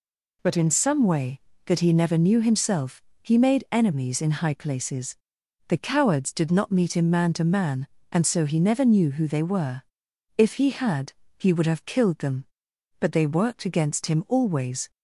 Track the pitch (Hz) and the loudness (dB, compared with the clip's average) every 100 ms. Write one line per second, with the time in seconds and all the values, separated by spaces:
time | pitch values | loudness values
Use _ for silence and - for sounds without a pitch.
0 | _ _ _ _ 185 170 160 - 269 294 | _ _ _ _ -2 0 0 0 0 2
1 | 214 156 127 139 _ - - 175 175 165 | 2 2 -4 -8 _ -20 -4 0 2 2
2 | 170 165 170 226 226 214 - 175 131 - | 2 2 2 2 2 0 0 -4 -4 -10
3 | - _ - 233 262 269 - 226 226 139 | -20 _ 0 2 4 2 -2 0 0 0
4 | 127 127 156 147 160 143 151 131 - 135 | -4 -2 -2 -2 -2 -4 -6 -6 -6 -8
5 | 127 - _ _ _ _ - - - 277 | -8 -14 _ _ _ _ -6 -4 -2 0
6 | 269 147 135 - 160 180 - 185 175 175 | 2 2 -2 -4 0 0 2 0 0 0
7 | 170 175 175 165 165 196 165 131 139 - | 2 2 0 0 0 0 -2 -4 -8 -16
8 | _ 175 156 175 151 160 185 233 254 214 | _ -2 0 0 0 0 0 2 4 4
9 | 156 139 156 151 165 196 139 131 _ _ | 2 0 -4 -2 -2 -2 -4 -8 _ _
10 | _ _ _ - 220 - 277 - 254 143 | _ _ _ 0 0 2 -2 0 -2 -2
11 | 139 _ - _ 190 170 160 160 - 262 | -6 _ -20 _ 0 2 0 0 -4 0
12 | 214 160 143 131 - _ _ _ _ _ | 0 0 -4 -6 -8 _ _ _ _ _
13 | 180 165 151 156 233 - 196 170 151 - | 0 2 2 0 -2 -4 -4 -2 -2 -4
14 | - 156 - 254 240 151 127 131 - _ | -2 -2 0 0 0 -2 -4 -8 -12 _